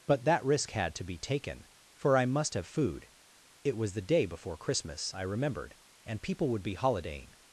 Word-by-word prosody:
But 140 -4 +4
that 165 -3 +5
risk 145 +2 +3
had - - -1
to - - -6
be 90 -2 -8
taken, 135 - -4 0.3
for 135 -2 +5
I 130 - +6
must 145 +4 +1
have - - -3
food. - - -1 0.6
It 140 -6 +1
was 110 -4 -1
the 110 - -4
day 90 - +4
before - - -9
Christmas, - - -2
I 95 0 -7
remembered, 115 +8 -3 0.3
and 110 -2 -7
people 185 -5 0
would 110 -5 -1
be 105 -2 -4
holidaying. 90 - -1
125 Hz, 200 wpm, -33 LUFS, 100-140 Hz, 0.6 s, I